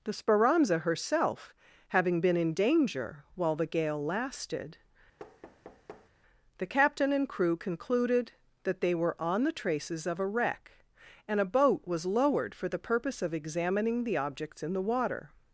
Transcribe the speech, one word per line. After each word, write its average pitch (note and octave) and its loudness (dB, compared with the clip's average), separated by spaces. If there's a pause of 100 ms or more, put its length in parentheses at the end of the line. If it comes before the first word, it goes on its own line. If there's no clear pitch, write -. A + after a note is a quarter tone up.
The G#3 -4
Speranza A3 4
herself E3 -2 (360)
having F3+ 2
been F3 4
in E3 2
danger F#3+ 0 (100)
while D#3+ 0
the D#3+ -2
gale D3+ -2
lasted, E3 -6 (1800)
the F#3 -6
captain C#4+ 2
and C#4 -2
crew E3+ 0
concluded A#3+ -2 (320)
that F#3 -2
they F3 2
were E3 0
on F3+ 0
the D#4+ 0
traces D#3+ -4
of E3+ -4
a G3 -2
wreck, G#3+ -2 (560)
and G#3 0
a G3 2
boat B3 4
was E3+ -2
lowered G3 2
for - -6
the F#3 -4
purpose A#3+ -4
of E3 -2
examining F3+ -2
the A3 -2
objects C#3+ -6
in D#3+ -4
the F#3+ -2
water. G#3 -4 (220)